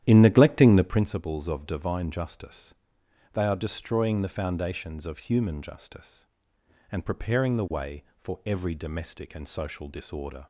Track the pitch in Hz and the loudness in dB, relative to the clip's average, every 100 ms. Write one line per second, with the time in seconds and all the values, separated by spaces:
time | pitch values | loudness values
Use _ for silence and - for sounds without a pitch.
0 | - 110 110 113 147 - 127 98 90 107 | 8 8 10 8 6 8 8 8 4 0
1 | 104 98 85 78 78 73 71 78 87 90 | -2 -4 -6 -6 -4 -6 -6 -6 -4 -4
2 | 85 85 82 - - - - _ _ _ | -4 -6 -8 -12 -16 -18 -20 _ _ _
3 | _ _ _ - 104 98 107 - - 113 | _ _ _ -2 -2 0 -4 -8 -2 0
4 | 110 107 95 - 92 87 87 92 82 80 | 2 0 -2 -4 -4 -2 -4 -6 -10 -10
5 | 80 78 - 120 104 76 69 - - - | -10 -12 -2 0 0 -4 -10 -16 -18 -18
6 | - - _ _ _ _ _ _ _ 95 | -20 -20 _ _ _ _ _ _ _ -8
7 | - 92 - 120 131 120 92 76 69 71 | -6 -6 -2 0 0 -2 -2 -6 -8 -12
8 | _ _ 92 92 107 98 90 80 80 82 | _ _ -10 -8 -4 -4 -4 -6 -6 -8
9 | 80 - 78 78 71 - 76 - 73 76 | -8 -14 -14 -12 -10 -8 -8 -10 -12 -12
10 | - 76 71 69 | -10 -10 -10 -12